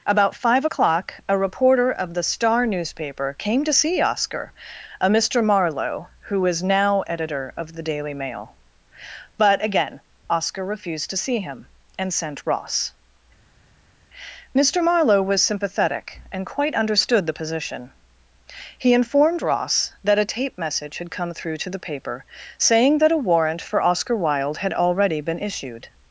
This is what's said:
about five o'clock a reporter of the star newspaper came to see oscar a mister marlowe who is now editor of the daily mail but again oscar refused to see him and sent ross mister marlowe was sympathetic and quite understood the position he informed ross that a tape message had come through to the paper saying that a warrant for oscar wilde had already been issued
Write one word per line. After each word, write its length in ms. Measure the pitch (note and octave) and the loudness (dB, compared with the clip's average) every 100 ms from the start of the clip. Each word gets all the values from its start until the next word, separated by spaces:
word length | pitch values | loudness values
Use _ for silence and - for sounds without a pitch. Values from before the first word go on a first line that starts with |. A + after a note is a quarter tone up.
| - | 2
about 260 | G3+ G3 | 4 2
five 320 | - A#3+ B3+ | 2 2 4
o'clock 500 | D4+ - F#3+ E3 - - - | 2 2 2 2 -2 -12 -2
a 100 | G3 | 0
reporter 540 | F#3+ - C4 B3+ B3 | 0 4 4 6 2
of 240 | - F3 | 0 -4
the 80 | F3 | -4
star 420 | E3+ - A3+ A#3 | -4 0 2 2
newspaper 680 | A#3+ F#3 E3+ - D3 - C#3 | 2 0 -4 -6 -8 -4 -4
came 320 | C#3 G3+ B3 | -4 -2 0
to 80 | D4+ | 2
see 280 | C#4 D#4 F4+ | 0 0 2
oscar 520 | C3+ B2 - - - - - - - - | 0 0 -6 -8 -10 -16 -20 -18 -18 0
a 80 | F#3+ | 2
mister 340 | G#3+ A3 B3 | 2 2 0
marlowe 640 | G#3+ G3+ F3 C#3 A#2 F2 E3+ _ | 2 2 2 -2 -4 -6 -10 _
who 240 | - G3 | -4 0
is 180 | F3+ E3+ | 0 0
now 380 | F#3 G3 G3+ G3+ | 2 2 4 2
editor 520 | - E3 D#3+ C#3+ C3 - | -2 -4 -4 -4 -6 -8
of 160 | D#3+ | -10
the 100 | E3 | -8
daily 300 | D#3 D3 D3 | -6 -4 -6
mail 420 | C#3+ C3+ G#2+ A2+ _ _ _ _ - - - - - | -6 -8 -8 -12 _ _ _ _ -20 -18 -18 -18 2
but 240 | G#3 G3+ | 4 4
again 380 | A3 F#3 D3 C#3+ _ _ - | 2 0 0 -6 _ _ -2
oscar 360 | E3+ - - | -2 -2 -6
refused 460 | F#3+ G#3 F3 D#3+ - | -6 -6 -6 -8 -6
to 60 | F#3+ | -6
see 240 | - A#3 | -2 -2
him 260 | E3+ B2+ C3 _ _ - | -4 -10 -16 _ _ -6
and 140 | F#3+ | -4
sent 340 | - D#3 C#3+ - | -4 -6 -6 -2
ross 460 | C3+ - - - _ _ _ _ _ _ _ _ _ _ _ _ - - - - | -2 -2 -6 -6 _ _ _ _ _ _ _ _ _ _ _ _ -20 -18 -18 -2
mister 300 | C4 C#4+ F4+ | 2 2 2
marlowe 400 | E4+ F4 C#4+ G3+ | 2 4 6 4
was 200 | F#3+ G3 | 4 0
sympathetic 800 | - G#3 G3 - F3 A#2 - - - | 0 -2 -2 0 0 0 -8 -20 -10
and 140 | F#3+ | -8
quite 300 | F#3+ - D4 | -6 -2 0
understood 500 | B3 A3 G#3 - A#3 | 0 0 0 2 2
the 160 | E3 - | 2 -4
position 500 | D#3 D#3+ - B2 B2+ _ _ _ _ _ - - - - | -6 -6 -6 -10 -12 _ _ _ _ _ -20 -20 -20 0
he 160 | B3+ | 4
informed 480 | A#3+ A#3+ C#4+ D4+ F4 | 4 4 4 4 2
ross 540 | F3+ B2 C3 - - - | 0 0 0 -4 -4 -4
that 140 | G3 G3+ | 2 2
a 80 | G#3 | 2
tape 320 | A3+ C4+ - | -2 -6 -4
message 400 | D#3+ - D3 - | -4 -4 -8 -10
had 120 | F3 | -10
come 220 | - F3 | -6 -6
through 240 | E3 E3 D#3 | -4 -6 -6
to 140 | F#3+ | -6
the 160 | F3+ - | -8 -8
paper 400 | C#3+ - B2 - - - - | -8 -6 -10 -12 -20 -20 -4
saying 400 | - A3+ C4 D4+ | 2 4 6 4
that 140 | D#4 | 4
a 40 | E4 | 2
warrant 460 | A3 E3 D#3 E3 | 2 2 2 -2
for 180 | - F#3 | -2 2
oscar 360 | E3+ F3 - A3+ | 2 0 -2 0
wilde 420 | E3 C#3+ C#3 D3+ | 2 0 0 -2
had 160 | F#3+ | -4
already 480 | - F3+ F3+ G3+ D#3 | 0 0 2 2 0
been 160 | D3+ E3 | -2 -4
issued 500 | G#3 - C3 A#2 - _ _ | -4 -6 -10 -12 -16 _ _